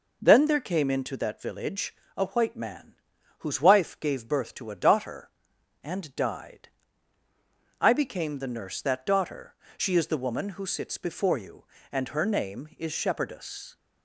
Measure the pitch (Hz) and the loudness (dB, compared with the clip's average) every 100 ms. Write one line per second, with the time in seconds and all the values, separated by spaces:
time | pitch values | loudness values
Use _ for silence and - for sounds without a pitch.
0 | _ _ 165 233 302 302 - 170 139 135 | _ _ 8 8 8 0 0 0 2 0
1 | 131 135 113 - 117 98 123 196 - _ | -4 -4 -4 -4 -8 -6 -6 -6 -10 _
2 | _ - 185 240 226 226 110 90 - _ | _ -6 -2 0 -2 -4 -8 -10 -20 _
3 | _ _ _ _ 151 135 160 208 165 - | _ _ _ _ -8 4 8 8 4 -4
4 | 151 135 117 147 117 - 110 98 156 208 | -2 -2 -2 -2 -2 -10 -10 2 4 4
5 | - 69 58 _ _ _ _ _ 139 190 | 2 -14 -16 _ _ _ _ _ -8 -6
6 | 156 - 123 82 82 - - _ _ _ | -6 -2 -2 -2 -12 -20 -20 _ _ _
7 | _ _ _ _ _ _ _ _ 185 247 | _ _ _ _ _ _ _ _ 4 4
8 | 269 185 156 143 127 117 95 - 139 131 | 0 -2 -4 -4 -4 -6 -6 -4 -2 -2
9 | - 196 180 - - _ - - - 180 | 0 0 0 -8 -16 _ -20 -8 0 0
10 | 151 143 123 113 202 180 196 - 123 - | 2 -2 -2 -4 -6 -8 -8 -6 -8 -8
11 | 175 - 190 139 95 78 _ - - 135 | -8 -2 0 0 -4 -18 _ -20 -6 -4
12 | 131 147 196 196 98 104 151 - 160 - | -2 -2 0 0 -2 -8 -14 -10 -8 -4
13 | 196 160 139 - - - - - _ _ | -4 -2 -6 -6 -14 -14 -16 -20 _ _